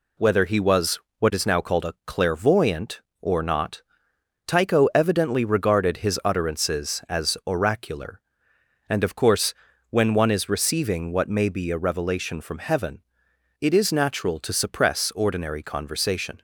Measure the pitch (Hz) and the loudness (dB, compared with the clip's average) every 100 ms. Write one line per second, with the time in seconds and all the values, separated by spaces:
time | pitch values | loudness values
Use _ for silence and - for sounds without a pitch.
0 | _ _ 110 98 90 107 95 95 82 - | _ _ 2 4 2 2 4 2 2 -6
1 | _ _ 110 95 107 87 - 87 82 - | _ _ 0 2 0 0 2 -2 -2 -10
2 | - - 87 80 110 196 135 80 113 - | -10 0 0 4 4 4 2 0 -8 -12
3 | _ _ 87 87 80 78 80 - _ _ | _ _ -2 -2 0 -2 -2 -8 _ _
4 | _ _ _ _ - 175 185 160 139 139 | _ _ _ _ -2 0 2 4 4 4
5 | 160 170 160 127 113 107 104 104 90 85 | 2 0 0 0 0 0 4 2 2 -2
6 | 104 87 101 92 82 78 - 76 71 - | -4 -2 0 0 -2 -4 -4 -4 -4 -10
7 | - 85 76 - - 90 101 107 - 73 | -6 -4 -2 -4 -4 0 0 -2 -8 -12
8 | - - _ _ _ _ _ _ _ 110 | -12 -16 _ _ _ _ _ _ _ -2
9 | 98 - 120 101 - - _ _ _ 113 | -2 2 4 4 0 -6 _ _ _ 0
10 | 110 107 110 101 - 101 - 160 123 87 | 2 4 2 2 0 -2 0 -2 -2 -2
11 | 85 90 - 104 104 92 87 82 90 90 | -2 -2 0 0 0 -2 -4 -2 -2 -2
12 | 87 92 - 82 - 82 - 156 85 69 | -2 -4 -6 -10 -10 -12 -2 -2 -2 -10
13 | _ _ _ _ _ _ 151 180 208 151 | _ _ _ _ _ _ 2 2 2 0
14 | 139 - 95 80 - - - - 113 71 | -2 -2 -4 -4 -4 -4 -4 0 0 2
15 | - - 104 90 80 76 - 73 76 78 | -6 0 -2 0 -6 -8 -6 -8 -6 -4
16 | - 92 - - | -2 -2 -6 -10